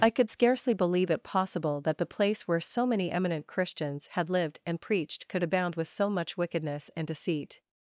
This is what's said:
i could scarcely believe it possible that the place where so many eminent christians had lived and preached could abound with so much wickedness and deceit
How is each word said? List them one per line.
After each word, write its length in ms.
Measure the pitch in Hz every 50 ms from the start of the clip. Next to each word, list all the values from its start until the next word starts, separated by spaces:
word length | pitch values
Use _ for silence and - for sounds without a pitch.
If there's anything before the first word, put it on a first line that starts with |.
| 220
i 60 | 226
could 220 | 226 - 247 220
scarcely 440 | - - 233 240 254 247 - 262 220
believe 380 | 185 190 175 180 180 185 165
it 140 | 160 - _
possible 560 | - - 190 190 185 - 170 156 151 147 143
that 160 | 143 160 156
the 80 | - 165
place 420 | - - - 208 202 214 - -
where 140 | - 170 170
so 260 | - - - 240 247
many 240 | 254 233 202 185 170
eminent 360 | - 175 185 175 165 - -
christians 600 | - - - 180 - - - 156 143 143 143 - - -
had 160 | 185 170 160
lived 320 | 185 180 170 151 - - _
and 140 | 175 165 165
preached 480 | - - 220 185 151 - - - -
could 160 | - - 180 175
abound 320 | 160 190 185 180 175 165
with 140 | 165 165 -
so 200 | - - 202 202
much 280 | 208 180 170 - -
wickedness 520 | - 175 170 - 165 156 151 143 147 - - _
and 100 | 170 156
deceit 540 | 151 160 - - - 160 147 139 - - - _ _ _ _